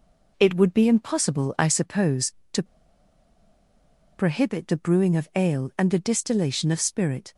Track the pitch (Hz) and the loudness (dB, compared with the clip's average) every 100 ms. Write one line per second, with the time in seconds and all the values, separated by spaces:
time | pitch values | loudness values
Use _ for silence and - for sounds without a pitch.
0 | _ _ _ _ 196 180 190 220 226 226 | _ _ _ _ 2 4 2 4 4 2
1 | - 311 - 143 135 - 160 - 165 202 | 0 -4 -2 -2 -4 0 0 0 -2 0
2 | 180 131 - - _ - - _ _ _ | 0 0 -4 -10 _ -8 -8 _ _ _
3 | _ _ _ _ _ _ _ _ _ _ | _ _ _ _ _ _ _ _ _ _
4 | _ - 180 147 277 175 - 160 - 180 | _ -2 -2 0 -2 -4 -4 -4 2 2
5 | 190 165 151 185 185 139 131 - 190 185 | 2 0 -2 -2 0 -2 -4 -2 0 0
6 | 208 233 - 220 156 - 156 165 - - | -2 -4 -2 -2 -2 -2 -2 -2 -4 -2
7 | 170 131 - | -4 -4 -10